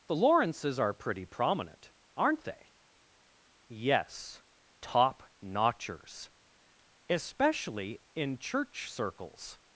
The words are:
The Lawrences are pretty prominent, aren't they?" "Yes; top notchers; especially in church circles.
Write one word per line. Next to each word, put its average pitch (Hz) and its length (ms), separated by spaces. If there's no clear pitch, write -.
The 170 80
Lawrences 175 640
are 104 140
pretty 95 320
prominent, 123 640
aren't 302 280
they?" - 300
"Yes; 117 760
top 127 420
notchers; 98 880
especially 147 920
in 139 220
church - 540
circles. - 680